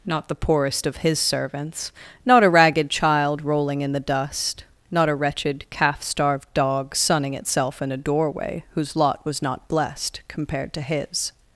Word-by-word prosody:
Not 160 -5 -3
the - - -5
poorest 145 -2 0
of 140 - -5
his 160 -3 +1
servants, 145 +3 -2 0.3
not 250 -2 +9
a 195 - +8
ragged 160 -3 +6
child 150 -1 +2
rolling 145 -1 -1
in 140 0 -3
the 140 - -2
dust, 140 0 -2 0.3
not 165 -3 +3
a 150 - +1
wretched, 145 0 -3
calf 145 -1 +1
starved 145 -2 -1
dog 135 -1 0
sunning 145 -5 +2
itself 135 0 -2
in 135 -1 -3
a 130 - -4
doorway, 150 +3 -2
whose 155 -4 -4
lot 150 -3 +2
was 150 -1 -4
not 130 -4 -5
blessed 155 -2 -3
compared 150 -3 -6
to 160 - -6
his. 155 +3 -3
145 Hz, 170 wpm, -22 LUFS, 140-160 Hz, 0.3 s, not